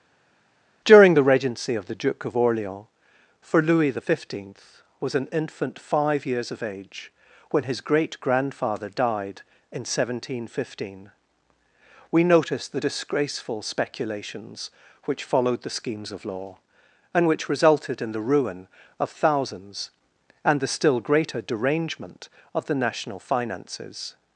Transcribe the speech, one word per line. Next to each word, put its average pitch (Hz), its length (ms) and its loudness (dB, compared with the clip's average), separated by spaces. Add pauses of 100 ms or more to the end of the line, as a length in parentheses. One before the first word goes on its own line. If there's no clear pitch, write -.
(840)
During 202 300 12
the 147 80 6
regency 131 540 2
of 98 100 -6
the 113 80 -8
Duke 135 320 -4
of 110 100 -6
Orleans, 110 500 0 (540)
for - 220 2
Louis 156 300 2
the 113 100 -8
Fifteenth. - 800 -6 (220)
was 139 120 -4
an 139 160 -2
infant 156 480 -4
five 147 480 -2
years 123 260 -4
of 117 120 -8
age 98 480 -12 (400)
when 143 140 0
his 117 160 -4
great 151 400 0
grandfather 123 680 -2
died 101 540 -4 (320)
in 135 100 -8
seventeen 120 640 -4
fifteen, 98 640 -10 (1000)
we 165 100 4
notice 165 460 4
the 143 100 -6
disgraceful 135 840 -4
speculations 110 1040 -8 (360)
which 143 200 -6
followed 123 380 0
the 123 80 -8
schemes 107 400 -8
of 104 160 -12
Law, 95 320 -10 (560)
and 175 120 4
which - 220 0
resulted 143 540 2
in 110 100 -6
the 110 80 -4
ruin 110 460 0 (320)
of 139 100 -2
thousands, 120 800 -2 (560)
and 147 160 4
the 131 60 0
still 131 340 2
greater 147 400 0
derangement 127 880 -4 (240)
of - 140 -4
the 156 80 0
national 117 440 -4
finances. 107 960 -6 (220)